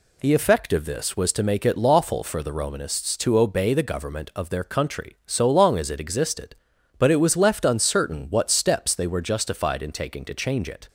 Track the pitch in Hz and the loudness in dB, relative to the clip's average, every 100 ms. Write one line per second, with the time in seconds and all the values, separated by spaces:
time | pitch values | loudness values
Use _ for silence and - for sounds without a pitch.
0 | _ _ 135 147 - 220 - 82 76 65 | _ _ 2 2 4 2 2 -2 -2 -6
1 | - - 90 - 104 101 120 - 120 156 | -6 -2 -2 0 0 2 0 2 4 4
2 | - - - 82 73 76 71 71 82 - | 2 -6 -4 -6 -6 -6 -6 -8 -6 -6
3 | - - 131 113 113 95 98 135 139 73 | -6 -4 2 4 4 2 0 0 -2 -6
4 | 73 78 73 - 87 90 - - 147 - | -6 -8 -8 -8 -6 -4 -2 -2 -2 -4
5 | - _ - - 120 151 196 98 71 73 | -12 _ -8 2 4 6 4 4 -2 -6
6 | 78 101 - - - - _ _ _ _ | -4 -2 -2 -4 -12 -20 _ _ _ _
7 | 131 156 160 170 202 214 143 117 - 202 | 4 4 4 4 2 4 0 2 2 0
8 | 151 76 71 104 - - - 156 - - | -2 -6 -2 0 2 0 2 0 -2 -2
9 | 90 90 87 110 - 98 80 65 76 - | -2 -2 -2 -4 -4 -2 -2 -2 -6 -8
10 | 78 69 67 82 127 135 80 - - | -8 -8 -10 -6 -4 -2 -4 -10 -16